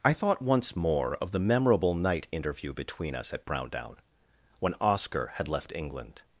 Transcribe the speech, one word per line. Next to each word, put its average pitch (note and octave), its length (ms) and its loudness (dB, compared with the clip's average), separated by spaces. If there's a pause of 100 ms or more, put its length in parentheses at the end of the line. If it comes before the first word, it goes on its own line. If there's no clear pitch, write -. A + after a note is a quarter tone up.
I C#3+ 100 6
thought G3 280 0
once B2+ 340 2
more D2 420 2
of F2+ 140 -4
the F#2+ 80 0
memorable G#2 540 4
night F2 380 0
interview D2+ 420 -4
between D2+ 400 -6
us B1 200 -6
at - 120 -8
Browndown, B1+ 520 -6 (600)
when F#2 200 0
Oscar G2+ 560 2
had D2+ 120 -4
left D2 280 -4
England. C2+ 480 -8 (160)